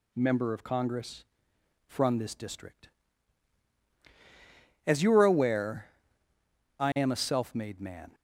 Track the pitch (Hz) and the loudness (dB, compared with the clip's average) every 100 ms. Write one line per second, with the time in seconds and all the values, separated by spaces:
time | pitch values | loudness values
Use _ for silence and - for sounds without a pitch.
0 | _ - 127 127 120 107 - 127 123 120 | _ -2 0 0 -2 -6 -4 -4 -4 -6
1 | - - _ _ _ _ _ _ _ - | -10 -18 _ _ _ _ _ _ _ 0
2 | 131 120 107 - 107 - - _ - _ | 2 2 -4 -10 -12 -12 -18 _ -20 _
3 | _ _ _ _ _ _ _ _ _ _ | _ _ _ _ _ _ _ _ _ _
4 | _ _ - - - - _ _ - 143 | _ _ -20 -20 -20 -20 _ _ 0 2
5 | 202 214 202 175 127 107 104 110 - _ | 6 6 6 6 2 0 -4 -8 -16 _
6 | _ _ _ _ _ _ _ _ 139 139 | _ _ _ _ _ _ _ _ -2 0
7 | 135 123 - 135 120 120 107 92 95 87 | -2 -2 -2 -2 -2 -8 -8 -10 -12 -12
8 | 78 _ | -18 _